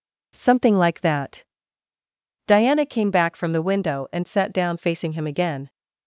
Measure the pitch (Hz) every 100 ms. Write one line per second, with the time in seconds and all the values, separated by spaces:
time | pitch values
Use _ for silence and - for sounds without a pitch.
0 | _ _ _ - - 254 240 196 170 -
1 | 170 147 135 - _ _ _ _ _ _
2 | _ _ _ _ - 208 240 302 285 226
3 | 208 180 170 - 165 165 175 196 175 139
4 | 135 175 175 202 190 - 175 170 175 165
5 | 160 160 151 143 175 139 139 _ _ _